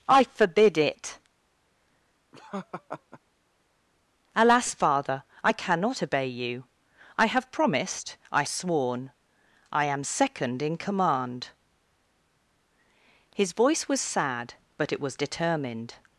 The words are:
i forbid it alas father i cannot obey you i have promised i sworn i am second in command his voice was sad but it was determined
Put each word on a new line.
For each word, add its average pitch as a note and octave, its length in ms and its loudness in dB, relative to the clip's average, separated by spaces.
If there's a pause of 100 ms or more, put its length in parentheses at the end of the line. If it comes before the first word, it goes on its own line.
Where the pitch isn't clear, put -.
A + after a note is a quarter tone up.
i C4+ 140 8
forbid G#3 560 4
it - 400 -2 (3250)
alas A#3 380 4
father C#3 520 0 (200)
i A3 80 4
cannot F#3+ 480 -2
obey C#3 240 -2
you B2 440 -6 (500)
i A3 80 4
have B3 240 -2
promised F#3+ 680 -2 (160)
i C#3+ 160 2
sworn C3+ 640 -4 (640)
i D3 120 0
am C#3+ 200 -4
second C3 560 -2
in D#3 160 -2
command C3+ 720 -2 (1800)
his F#3+ 180 -2
voice C#4+ 380 0
was C4+ 100 0
sad C3 540 -4 (240)
but D3+ 160 -2
it B2+ 80 -6
was C3+ 160 -6
determined C#3 760 -4 (240)